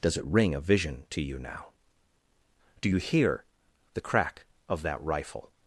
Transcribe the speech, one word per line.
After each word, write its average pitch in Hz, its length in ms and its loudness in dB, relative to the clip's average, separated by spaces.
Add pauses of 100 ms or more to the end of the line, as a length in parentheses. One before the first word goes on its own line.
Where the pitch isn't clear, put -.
Does 85 160 2
it - 80 -6
ring 90 300 4
a 69 60 -4
vision 82 500 2
to 82 120 -6
you 67 160 -6
now? - 280 -12 (1160)
Do 104 80 2
you 92 100 4
hear 101 460 2 (520)
the 110 60 -4
crack - 440 -2 (240)
of 80 140 -2
that 73 180 -4
rifle? 73 480 -6 (160)